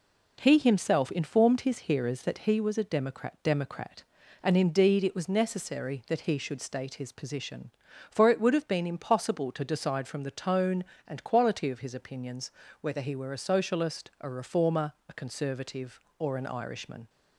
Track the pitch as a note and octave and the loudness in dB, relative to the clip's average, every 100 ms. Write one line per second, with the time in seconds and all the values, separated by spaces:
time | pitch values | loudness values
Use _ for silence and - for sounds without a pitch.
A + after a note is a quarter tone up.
0 | _ _ _ - C4 D4+ B3+ G3+ - E3 | _ _ _ 2 6 8 6 4 4 2
1 | C3 F3 D3+ A3+ A#3 B3+ C4 A#3+ - C#3 | 2 -2 2 6 6 4 0 -4 0 0
2 | A#2+ B2 - - - G#3+ G#3 G#3+ G3 D3 | 0 -2 -4 -2 0 0 0 -2 -2 -2
3 | C3 - - _ - C#3+ C3+ - - - | -4 -8 -12 _ 0 0 -2 -8 -12 -16
4 | _ _ - - F#3+ F3+ F3+ D#3+ F#3+ G3 | _ _ -20 -4 2 4 4 6 6 6
5 | F#3 F#3 E3 G3+ A3 F#3+ - C3 B2+ C3+ | 2 -2 -2 0 0 -4 -8 -8 -6 -8
6 | - D#3+ - C#3+ - C3+ - C3+ C3 - | -4 -4 -2 -4 -4 -8 -8 -8 -8 -10
7 | C3 - B2+ C#3 - B2 B2+ _ _ - | -12 -10 -8 -8 -8 -12 -16 _ _ -20
8 | - - A3 - A3+ D4 - F3+ F3 E3+ | -6 4 6 6 2 2 0 -2 -2 -6
9 | - A3 - - C3+ - C3 D3+ D3+ C3+ | 0 0 2 -4 -4 -6 -6 -2 -2 -4
10 | B2+ D3 C#3 - - F#3 F#3 F#3 F3+ - | -4 -8 -8 -6 0 2 2 -2 -6 -16
11 | - C#3+ - A#3 A#3+ - C#3+ B2 C3 B2 | -14 -14 2 4 4 0 -4 -4 -8 -10
12 | - C3 B2 B2 - _ - - D#3 C#3+ | -10 -10 -8 -10 -12 _ -20 -8 -6 -4
13 | C3+ C3+ C3 C#3 - F#3+ F#3 F3 E3 - | -6 -6 -6 -8 0 0 0 -2 -2 -6
14 | - _ C#3+ B2+ B2+ F3 E3 E3 D3+ _ | -18 _ -10 -10 -2 2 2 2 -2 _
15 | - - B2+ - C#3+ C3 C3+ C3 B2+ - | -20 -12 -12 -6 -6 -4 -8 -10 -12 -14
16 | _ _ D3+ C3 B2+ B2 A#2 A#2+ - - | _ _ -4 -4 -6 -6 -8 -10 -12 -16
17 | A2+ _ _ | -18 _ _